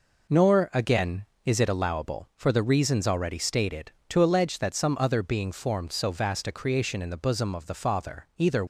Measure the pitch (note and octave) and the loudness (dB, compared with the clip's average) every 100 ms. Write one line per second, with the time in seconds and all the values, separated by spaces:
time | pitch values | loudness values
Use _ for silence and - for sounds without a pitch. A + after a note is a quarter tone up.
0 | _ _ _ D3+ F#3+ G3 F3+ C3 A2+ A#2 | _ _ _ 4 6 6 4 -2 2 2
1 | F2 F#2 G#2 _ - A2+ G#2+ F#2 F2+ D#2+ | 2 -4 -10 _ -2 2 2 2 -2 -2
2 | D2+ A#1+ - _ D3 A2+ A2 C#3 C#3 A#2+ | -6 -10 -12 _ 0 2 2 2 2 0
3 | G2 F2+ E2+ E2+ - B2 G2+ D#2 - _ | 0 0 -2 -4 -2 0 -2 -4 -14 _
4 | _ F3 E3+ F3+ F3 - F#2+ - D3+ C3+ | _ 4 4 4 0 -2 -4 0 -2 0
5 | C3 A#2+ F#2+ A#2 F#2+ - C3 G2+ E2+ - | 0 0 0 -2 -2 -4 -4 -4 -4 -4
6 | G#2+ F2 G#2 F#2+ - - C3 C3 A#2+ G2+ | -4 -2 -2 -2 -6 -6 -2 -2 -2 -4
7 | F2 F2 B2+ A2 G#2+ F2+ - - B2 G2 | -6 -4 -2 0 -2 -4 -8 -6 -2 -2
8 | - - - - F3 A#2 | -4 -14 -18 -2 0 0